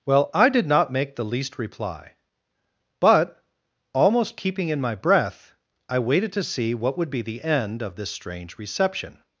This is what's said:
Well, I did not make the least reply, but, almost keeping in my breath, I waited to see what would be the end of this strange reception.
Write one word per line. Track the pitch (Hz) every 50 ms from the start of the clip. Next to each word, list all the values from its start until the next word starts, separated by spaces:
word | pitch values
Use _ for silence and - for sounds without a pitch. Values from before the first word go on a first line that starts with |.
| _
Well, | 143 139 139 143 - -
I | 165 220 277
did | 262 254 185
not | 147 147 156 165 -
make | 127 131 143 139 _
the | - 113
least | 107 117 131 139 135 - -
reply, | 117 104 - - 110 95 82 76 - - _ _ _ _ _ _ _ _ _ _ _ _ _ _ _ _ _ _
but, | - 208 214 156 165 - - _ _ _ _ _ _ _ _ _ _ _ -
almost | 131 147 196 226 240 226 - -
keeping | - - 190 185 190 175 160
in | 151 143
my | 131 120 110
breath, | 98 - 170 196 170 117 101 - - - _ _ _ _ _ _ _ _
I | - 127 127
waited | 117 117 139 175 214 202 -
to | 208 185
see | - - 135 113 113 120
what | 113 110 127 139
would | 180 170 147
be | 135 123
the | 107 113 110 131 -
end | 160 156 135 113 101 110 117 117
of | 98 87
this | 95 104 -
strange | - - - 98 87 87 87 85 -
reception. | - 107 - - - 190 185 185 - - 87 - _ _ _ _ _